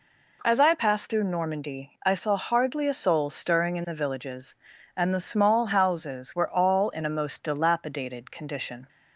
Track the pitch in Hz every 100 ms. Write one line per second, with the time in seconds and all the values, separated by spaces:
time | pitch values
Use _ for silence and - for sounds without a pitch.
0 | _ _ _ _ 226 233 302 330 214 208
1 | - 220 202 175 160 151 143 135 135 _
2 | 190 190 220 202 - 240 254 294 285 269
3 | 190 160 147 - - 165 170 175 170 156
4 | 147 131 135 127 127 - - - - -
5 | 180 185 - 214 208 226 226 196 190 170
6 | 156 127 127 175 170 180 185 190 208 160
7 | 156 156 147 - 160 143 160 170 - 139
8 | 127 123 123 - 147 143 - 123 135 _
9 | _